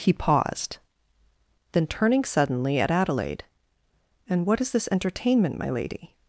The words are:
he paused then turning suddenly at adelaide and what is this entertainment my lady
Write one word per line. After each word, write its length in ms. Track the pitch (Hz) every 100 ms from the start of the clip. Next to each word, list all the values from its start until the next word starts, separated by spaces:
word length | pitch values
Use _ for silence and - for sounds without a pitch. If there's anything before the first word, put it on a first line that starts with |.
he 120 | -
paused 640 | - - 143 - - - - _ _ _ _ _ _ _ _ _
then 120 | 170
turning 380 | 160 - 220 262
suddenly 560 | 262 - 143 123 135 143
at 100 | 104
adelaide 540 | 170 185 131 73 73 - _ _ _ _ _ _ _ -
and 200 | 180 175
what 120 | 220
is 140 | 254
this 160 | 240 -
entertainment 680 | 185 185 - 247 254 170 -
my 120 | 139
lady 460 | 123 - - 160 _